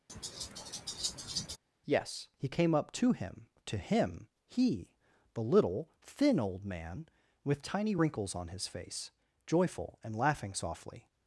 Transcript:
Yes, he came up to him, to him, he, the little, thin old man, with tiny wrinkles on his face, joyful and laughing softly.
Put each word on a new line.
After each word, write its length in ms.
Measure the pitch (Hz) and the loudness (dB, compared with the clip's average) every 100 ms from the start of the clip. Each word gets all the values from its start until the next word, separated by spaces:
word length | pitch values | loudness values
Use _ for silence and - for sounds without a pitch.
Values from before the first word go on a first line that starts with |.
| _ - - - - - - - - - - - - - - - _ _ | _ -14 -12 -10 -12 -10 -12 -12 -10 -6 -6 -6 -8 -8 -8 -14 _ _
Yes, 440 | - 131 - - - _ | 0 0 0 -12 -14 _
he 80 | 135 | -4
came 280 | - 170 | 4 4
up 180 | 151 - | 4 2
to 180 | - 247 | 2 2
him, 360 | - 95 - 113 _ - | 2 -4 -10 -18 _ -6
to 100 | 104 | -6
him, 520 | - 220 110 85 - _ _ | 2 2 2 -2 -14 _ _
he, 480 | - 254 110 - _ _ _ _ | 2 2 2 -6 _ _ _ _
the 80 | - | -4
little, 480 | 113 190 101 98 160 _ | 4 6 6 0 -4 _
thin 380 | - - 294 202 | -20 2 4 6
old 260 | 101 92 | 2 -2
man, 420 | 101 87 82 104 160 _ _ _ | -6 -6 -6 -8 -12 _ _ _
with 200 | 139 143 | -2 -2
tiny 340 | - 196 214 | 0 0 0
wrinkles 400 | 190 160 117 98 | 4 2 2 -4
on 140 | 92 87 | -4 -6
his 180 | 90 - | -6 -8
face, 460 | 92 - - - _ _ _ - | -8 -10 -10 -12 _ _ _ 2
joyful 540 | 165 180 - - - | 4 4 0 -10 -10
and 140 | 117 107 | -6 2
laughing 380 | 143 143 101 | 2 2 -4
softly. 540 | 98 85 80 - - _ _ | -4 -4 -6 -10 -14 _ _